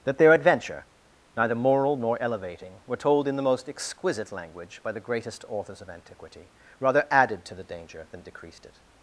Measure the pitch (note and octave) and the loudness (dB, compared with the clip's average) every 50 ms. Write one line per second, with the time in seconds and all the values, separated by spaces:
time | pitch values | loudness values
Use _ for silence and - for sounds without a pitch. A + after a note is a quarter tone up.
0 | _ C#3 C3 - D#3+ D#3 D#3+ D#3+ C#3 F3 D#3+ A#2 - - E2 C#2 - _ _ _ | _ -4 4 6 8 8 8 8 6 4 4 4 -2 -10 -12 -12 -14 _ _ _
1 | _ _ _ _ _ _ _ A#2 A2+ A#2 A#2 A#2 B2 C3 C3+ C#3 C3+ C#3 D3 C3 | _ _ _ _ _ _ _ 0 0 0 2 2 2 4 4 4 2 0 0 0
2 | A#2 A2+ A#2+ A#2 B2 A#2+ A#2 G#2 F#2+ F2+ F2 - - F#2 F#2+ - _ - B2 - | 0 -2 -2 -2 -2 -4 -4 -4 -6 -10 -12 -12 -16 -18 -20 -20 _ -8 -8 -2
3 | - C#3+ D3 C#3+ C#3 C#3 C#3 C#3 C#3 C3 B2+ B2 - - C#3 - - - - - | 2 2 2 2 2 0 -2 0 0 0 0 0 -2 -12 -12 -10 -12 -12 -10 -4
4 | - F#3 C3+ G#2 G#2 - G2+ F#2 E2+ E2 D#2+ F2 E2+ F#2+ - - _ A2+ G#2 A2+ | -4 -4 -4 -4 -8 -8 -10 -12 -12 -14 -14 -16 -16 -16 -18 -10 _ -8 -8 -8
5 | F#2 A#2 A#2+ A#2 A2+ A#2+ - - - - A2 G#2 G2 - G2 - G2+ F#2 F2 E2+ | -6 -6 -6 -6 -6 -8 -14 -14 -14 -8 -8 -8 -8 -10 -14 -16 -16 -16 -18 -18
6 | _ - - - D#2+ D#2+ - E2+ E2 - _ _ - - - _ C3 C3+ B2+ C#3+ | _ -20 -20 -20 -20 -20 -20 -20 -20 -20 _ _ -20 -20 -12 _ 0 2 2 2
7 | - - C#3+ C#3 B2+ A2 A2 F2+ - - G2+ F2+ F2+ - F2+ E2+ E2+ D#2+ - E2 | 2 4 4 4 4 4 0 -10 -10 -16 -16 -16 -14 -14 -14 -14 -14 -16 -18 -18
8 | D#2 _ - F2+ E2 F2 _ - - E2+ - - - - _ _ _ _ _ _ | -16 _ -18 -18 -18 -18 _ -18 -20 -20 -20 -20 -20 -20 _ _ _ _ _ _